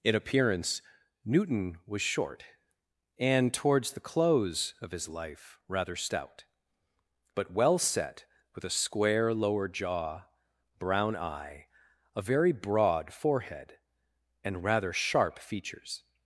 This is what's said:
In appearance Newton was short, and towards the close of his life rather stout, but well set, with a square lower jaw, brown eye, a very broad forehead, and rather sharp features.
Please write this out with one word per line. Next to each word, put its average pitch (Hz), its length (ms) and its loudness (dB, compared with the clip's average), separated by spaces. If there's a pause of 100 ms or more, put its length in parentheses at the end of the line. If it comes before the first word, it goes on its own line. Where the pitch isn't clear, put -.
In 107 120 2
appearance 110 640 0 (420)
Newton 107 640 0
was 104 160 -6
short, - 420 -4 (760)
and 127 340 4
towards 139 380 2
the - 80 -12
close 139 800 0
of 101 100 -10
his 85 160 -8
life 80 600 -12
rather 92 280 -2
stout, - 500 -6 (880)
but 98 160 -4
well 127 260 4
set, - 480 -2 (300)
with - 100 -10
a 90 40 -6
square 107 640 2
lower 104 340 0
jaw, 87 560 -4 (560)
brown 101 360 2
eye, 73 520 -8 (480)
a 107 60 -2
very 143 300 2
broad 101 640 2
forehead, 123 640 -4 (680)
and 92 200 -6
rather 101 280 0
sharp - 460 0
features. - 680 -10 (220)